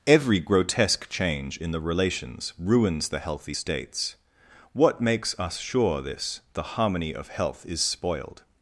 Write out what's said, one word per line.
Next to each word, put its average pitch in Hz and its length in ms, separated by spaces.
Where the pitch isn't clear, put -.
Every 139 320
grotesque 95 680
change 73 480
in 85 120
the 82 100
relations 82 760
ruins 90 520
the 71 100
healthy 76 340
states: - 640
what 135 280
makes 113 400
us 90 180
sure 98 440
this - 380
the 82 80
harmony 90 500
of - 160
health - 380
is 85 140
spoiled? - 640